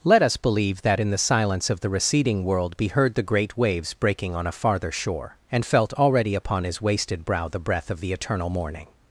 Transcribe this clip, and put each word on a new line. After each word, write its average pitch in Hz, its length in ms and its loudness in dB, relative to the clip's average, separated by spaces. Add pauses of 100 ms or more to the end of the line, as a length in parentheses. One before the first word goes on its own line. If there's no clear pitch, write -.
Let 170 200 6
us 123 120 2
believe 104 460 0
that 101 180 2
in 104 120 0
the 98 60 0
silence 101 520 0
of 101 120 -2
the 107 80 -2
receding 104 540 0
world 90 320 0
be 110 120 0
heard 131 260 2
the 123 80 0
great 104 340 0
waves 95 380 0
breaking 101 400 -2
on 87 140 -4
a 85 40 -2
farther 92 400 0
shore, - 460 -6 (140)
and 120 120 0
felt 113 300 2
already 131 400 2
upon 95 300 -2
his 87 180 -6
wasted 101 420 0
brow 85 260 -2
the 92 100 -6
breath 85 320 -4
of 87 80 -6
the 92 120 -4
eternal 90 380 -4
morning." 80 380 -4 (240)